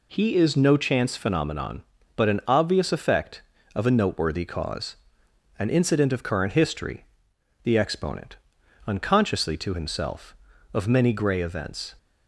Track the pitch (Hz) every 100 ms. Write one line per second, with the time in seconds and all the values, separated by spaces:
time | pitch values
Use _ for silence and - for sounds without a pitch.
0 | _ - 220 185 160 143 139 147 - 131
1 | 123 - 113 87 73 73 67 - _ _
2 | _ - 107 104 - 135 165 190 175 -
3 | - 92 - - _ _ _ - 117 123
4 | 98 - 82 80 85 - - - - -
5 | _ _ _ _ _ - 104 165 180 147
6 | 139 123 - 101 95 156 156 - - -
7 | _ _ _ _ _ _ - 110 101 -
8 | 78 50 50 - _ _ _ _ - 98
9 | - 202 208 - - 78 - 87 76 -
10 | 78 50 - - - _ _ 117 101 127
11 | 120 107 104 92 85 85 76 - - -
12 | _ _